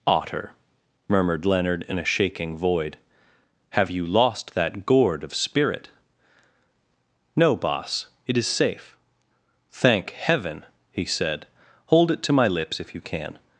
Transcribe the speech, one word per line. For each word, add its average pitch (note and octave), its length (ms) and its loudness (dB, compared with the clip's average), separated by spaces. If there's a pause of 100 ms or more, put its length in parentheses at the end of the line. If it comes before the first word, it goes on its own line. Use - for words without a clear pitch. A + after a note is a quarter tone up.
"Otter," - 460 -2 (540)
murmured F2+ 380 2
Leonard F2+ 420 0
in F#2 120 -4
a E2+ 60 -6
shaking E2 520 -2
void, D#2+ 400 -2 (760)
"have F#2+ 180 2
you F2+ 160 -4
lost A2 480 0
that E2+ 320 -2
gourd G2 380 4
of D2+ 100 -12
spirit?" - 560 -2 (1500)
"No, D3+ 200 6
Baas, - 520 -4 (180)
it B2 120 0
is A2+ 100 0
safe." - 480 -2 (760)
"Thank A2 400 2
Heaven!" F2 520 -4 (280)
he F2+ 120 -4
said; D#2 420 -4 (400)
"hold E3 260 4
it - 120 -4
to - 80 -2
my C3 160 4
lips E2 320 -4
if - 140 -12
you - 60 -10
can." - 380 -8 (220)